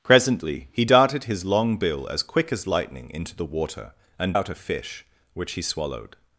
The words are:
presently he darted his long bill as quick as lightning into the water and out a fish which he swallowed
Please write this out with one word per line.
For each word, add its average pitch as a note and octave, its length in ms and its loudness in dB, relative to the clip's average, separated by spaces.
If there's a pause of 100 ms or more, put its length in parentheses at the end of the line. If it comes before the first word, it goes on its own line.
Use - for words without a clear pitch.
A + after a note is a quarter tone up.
presently A2+ 680 4
he A#2+ 140 2
darted C3 420 6
his G2 200 -4
long G#2+ 320 2
bill D#2 320 -2
as D#2+ 140 -4
quick - 300 0
as G#2+ 140 -6
lightning C2+ 440 -2
into E2 240 -8
the F2 100 -6
water D#2 480 -6 (260)
and F#2 160 -2
out G2 160 0
a F2+ 60 -8
fish - 500 -8 (300)
which F2 180 -6
he F2+ 100 -6
swallowed C2+ 540 -6 (220)